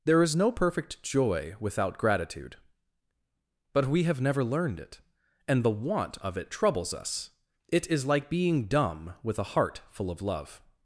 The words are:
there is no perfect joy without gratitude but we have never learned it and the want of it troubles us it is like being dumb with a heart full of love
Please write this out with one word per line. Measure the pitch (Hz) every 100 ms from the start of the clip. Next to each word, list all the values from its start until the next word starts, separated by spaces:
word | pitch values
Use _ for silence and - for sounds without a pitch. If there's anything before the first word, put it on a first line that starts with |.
there | 156 165
is | 170
no | 156 214
perfect | 240 175 170 - -
joy | - 135 123 85 76 98
without | 107 - 95 -
gratitude | 113 98 85 78 62 - _ _ _ _ _ _ _ _ _ _ _
but | 139 135
we | 165
have | 165 139
never | 135 139
learned | 117 147 170 87
it | - - _ _ _ _ -
and | 131
the | 117
want | 104 131 202 87 -
of | 98 92
it | -
troubles | - 214 117 90
us | 78 - - - _ _ _ _
it | 170 170
is | 156
like | 131 147 143
being | 170 175 156
dumb | 101 143 110 78 80 -
with | 113 107
a | 98
heart | - 101 - -
full | - 92
of | 85
love | 98 82 73 - _ _